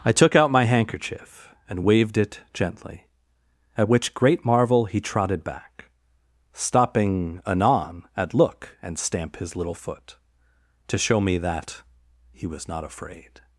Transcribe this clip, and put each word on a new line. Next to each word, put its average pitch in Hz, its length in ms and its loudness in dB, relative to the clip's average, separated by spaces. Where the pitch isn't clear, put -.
I 113 80 2
took 160 240 4
out 151 140 6
my 127 140 4
handkerchief - 880 -4
and 92 160 -6
waved 107 320 4
it 107 240 -2
gently; - 520 -6
at 107 140 0
which 120 240 2
great 127 320 2
marvel 120 400 4
he 101 160 -4
trotted 95 420 -2
back, - 460 -14
stopping 98 920 0
anon 92 580 0
at 92 180 -4
look - 480 0
and 85 160 -10
stamp 80 380 -6
his 87 200 -10
little 85 180 -6
foot, - 420 -14
to - 100 -2
show 110 220 2
me 95 180 2
that 85 440 -6
he - 140 -12
was 80 200 -10
not 80 200 -10
afraid. - 560 -18